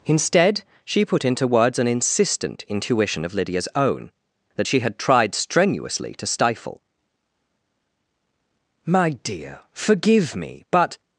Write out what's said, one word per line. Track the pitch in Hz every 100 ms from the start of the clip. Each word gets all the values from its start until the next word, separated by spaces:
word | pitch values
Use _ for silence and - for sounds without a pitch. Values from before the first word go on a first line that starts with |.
Instead | - 156 - 180 180 214 _ _
she | - 208
put | 208 175
into | 127 127 131
words | 117 120 123
an | 120
insistent | 120 - - 196 - 73 55 -
intuition | 104 - 113 104 80
of | 82
Lydia's | 98 92 90 -
own, | 139 135 67 58 _ _ _ _
that | - 104
she | 135
had | 113 98
tried | - 127 110
strenuously | - - 165 196 95 60 - 58
to | - 104
stifle. | - 120 113 - - _ _ _ _ _ _ _ _ _ _ _ _ _ _ _ _ _ _ _ _ -
"My | 185 170
dear, | 131 - 90 69 71 _
forgive | - - 208 196 226 156
me, | 95 73 67 _
but | 180 170 - _